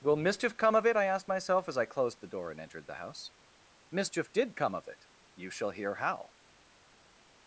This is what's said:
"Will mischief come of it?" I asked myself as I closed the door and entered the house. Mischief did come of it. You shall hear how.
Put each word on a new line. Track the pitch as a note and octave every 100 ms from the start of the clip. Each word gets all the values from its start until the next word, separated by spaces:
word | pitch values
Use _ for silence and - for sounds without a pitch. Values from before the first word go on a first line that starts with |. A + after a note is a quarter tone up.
"Will | C#3
mischief | D3+ E3+ G#3 A#3+ -
come | A3
of | A3 A3
it?" | A3
I |
asked | G3 F#3+ -
myself | F#3+ F3+ F#3 F3
as | C3
I |
closed | A2+ - B2 -
the | F2+
door | F#2+ E2+
and | D#2
entered | D#2+ D#2+ D2+
the | D2+
house. | F2+ - - _ _ _ _ _ _
Mischief | F3 G3 - D3
did | G3+ B3+ -
come | C3+
of | F2+ -
it. | - - _ _ -
You | F2+
shall | - G#2
hear | F#2 G2+ G2
how. | C#3 F#3 - _ _ _ _ _ _ _ _ _ _ _